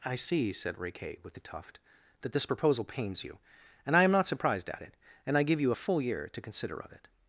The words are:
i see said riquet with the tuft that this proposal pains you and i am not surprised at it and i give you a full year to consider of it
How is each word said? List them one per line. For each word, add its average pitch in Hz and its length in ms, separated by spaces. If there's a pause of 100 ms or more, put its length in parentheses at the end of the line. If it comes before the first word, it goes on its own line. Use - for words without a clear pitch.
i 127 120
see 127 380
said 90 240
riquet 87 460
with 85 120
the - 80
tuft - 380 (420)
that 123 120
this - 140
proposal 131 380
pains 98 400
you - 160 (460)
and 151 100
i 180 80
am 190 80
not 196 160
surprised 120 420
at - 120
it - 140 (300)
and 143 120
i 147 60
give 151 180
you 127 100
a 120 40
full 165 280
year 90 320
to - 80
consider - 360
of - 160
it - 140 (220)